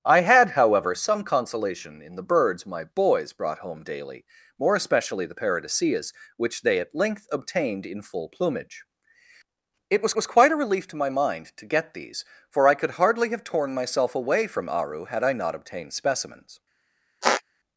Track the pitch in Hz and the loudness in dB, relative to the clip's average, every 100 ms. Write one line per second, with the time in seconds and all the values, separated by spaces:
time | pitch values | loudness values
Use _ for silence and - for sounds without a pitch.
0 | - 165 175 254 220 147 113 107 180 180 | 6 4 6 6 6 6 6 6 2 -4
1 | - 214 - 139 - 113 104 87 80 76 | -2 -2 0 -2 -2 -4 -4 -6 -12 -16
2 | 73 90 92 170 117 90 98 85 80 - | -14 -12 0 2 4 0 -8 -10 -6 0
3 | 190 95 76 - 80 78 95 78 80 71 | 2 2 0 -4 -4 -4 -10 -10 -10 -10
4 | 69 64 _ - _ _ 151 196 - 131 | -10 -14 _ -20 _ _ 0 0 2 0
5 | - 104 85 - 107 87 76 - 170 95 | 0 -6 -6 -2 -2 -2 -2 -2 0 0
6 | - - - - 117 - 117 95 87 151 | -4 -14 -20 -4 -4 0 0 2 -2 -2
7 | 214 208 - 143 - 185 135 98 92 101 | -2 -2 -6 -6 -4 -2 -2 -4 -8 -12
8 | - 90 80 - 180 107 - - - _ | -8 -8 -8 -2 -2 -2 -8 -20 -20 _
9 | _ _ _ - _ _ _ _ _ 202 | _ _ _ -20 _ _ _ _ _ 0
10 | 208 214 - - 285 311 247 190 - 156 | 0 -2 4 6 6 4 0 -2 -4 -4
11 | 139 131 139 82 80 - 107 151 - 90 | -2 0 -2 -2 -10 -20 -2 -2 -2 -14
12 | 62 - - - _ 147 139 147 151 - | -12 -14 -16 -20 _ 4 4 4 -2 2
13 | 185 226 233 226 - 165 139 131 127 - | 2 2 -2 -4 -4 -4 -2 -4 -2 0
14 | 123 135 123 196 107 - 87 82 73 76 | 0 -2 0 0 0 -6 -4 -4 -4 -8
15 | 90 113 127 127 85 78 - 90 73 - | -6 0 0 0 -4 -4 -10 -12 -10 -4
16 | 139 127 73 58 _ - _ _ _ _ | -2 -2 -6 -14 _ -20 _ _ _ _
17 | _ _ - - _ _ _ | _ _ 2 2 _ _ _